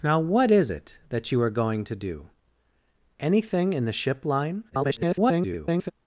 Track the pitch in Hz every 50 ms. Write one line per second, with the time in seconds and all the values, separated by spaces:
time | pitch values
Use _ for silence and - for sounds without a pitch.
0 | - 151 156 160 160 165 190 247 262 226 214 202 160 113 85 73 _ - - -
1 | _ _ 120 117 - - 135 123 120 113 104 117 113 110 110 107 104 - 113 98
2 | 101 95 82 73 73 82 _ _ _ _ _ _ _ _ _ _ _ _ _ _
3 | _ _ _ - 147 156 190 226 214 - - 180 180 190 190 139 120 113 107 -
4 | - 131 131 131 - 151 139 135 147 156 180 208 226 _ - 135 143 139 - -
5 | 175 170 180 - 208 254 165 170 180 98 87 85 73 160 170 175 - - _ _
6 | _